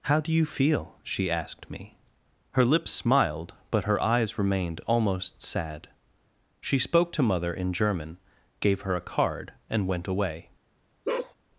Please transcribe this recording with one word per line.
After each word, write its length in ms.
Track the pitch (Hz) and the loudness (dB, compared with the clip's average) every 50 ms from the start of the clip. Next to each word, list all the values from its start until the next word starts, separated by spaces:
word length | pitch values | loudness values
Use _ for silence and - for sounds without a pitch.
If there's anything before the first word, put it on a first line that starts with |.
| - | 0
"How 140 | - 143 156 | 0 0 0
do 120 | 147 160 | 2 2
you 160 | 160 165 160 | 2 2 2
feel?" 520 | - - - 131 151 156 95 80 - - _ _ | 0 0 0 2 2 2 0 -2 -6 -16 _ _
she 260 | - - - 95 87 | -8 -2 -2 0 0
asked 400 | 82 85 80 - - - - - | 0 -2 -2 -6 -10 -14 -12 -12
me. 300 | - - - - - _ _ _ _ _ _ _ _ _ _ _ - | -12 -12 -12 -16 -18 _ _ _ _ _ _ _ _ _ _ _ 0
Her 120 | 131 123 | 2 4
lips 260 | 120 147 170 170 - | 4 2 0 0 -2
smiled 600 | - - - 117 127 139 107 78 76 80 85 - - - _ _ | -4 -2 0 2 4 4 2 2 -2 -6 -8 -10 -12 -20 _ _
but 140 | - 107 92 | -2 0 2
her 180 | 101 104 - | 2 0 2
eyes 380 | 80 107 117 120 117 107 - - | 2 2 2 2 0 -2 0 0
remained 420 | 101 98 98 95 90 85 82 - - | 0 2 2 0 0 -2 -4 -6 -2
almost 560 | - 117 120 110 101 95 92 - - - _ - | 0 0 2 2 2 0 -2 -4 -8 -10 _ -6
sad. 460 | - - 98 82 78 78 78 - - _ _ _ _ _ _ _ _ _ _ _ _ _ _ | -4 -2 -2 -4 -4 -8 -10 -12 -18 _ _ _ _ _ _ _ _ _ _ _ _ _ _
She 200 | - - 143 131 | -4 -2 0 0
spoke 320 | - - - 170 175 175 - | 0 2 2 2 2 2 0
to 100 | - 131 | 0 2
mother 300 | 110 95 87 85 87 85 | 2 2 2 0 -2 -2
in 180 | - 92 92 | -2 -2 -2
German, 460 | 90 - 107 107 101 82 78 80 87 - _ _ _ _ _ _ _ _ | 0 2 2 2 2 0 -4 -8 -10 -14 _ _ _ _ _ _ _ _
gave 200 | - 104 98 - | 2 2 2 2
her 140 | - 98 92 | 0 -2 -2
a 120 | 87 87 | -2 -2
card 460 | - - - 135 90 78 78 82 - - _ _ _ | -2 0 0 0 0 0 -6 -8 -12 -16 _ _ _
and 180 | 120 110 95 | -2 0 0
went 200 | 92 92 90 90 | 0 -2 -2 -2
away. 420 | 98 95 98 101 85 78 85 - _ _ _ _ _ _ _ _ _ _ _ _ - - - 494 - _ _ _ _ _ | -2 -2 0 0 -2 -4 -8 -14 _ _ _ _ _ _ _ _ _ _ _ _ -4 -4 -4 -6 -8 _ _ _ _ _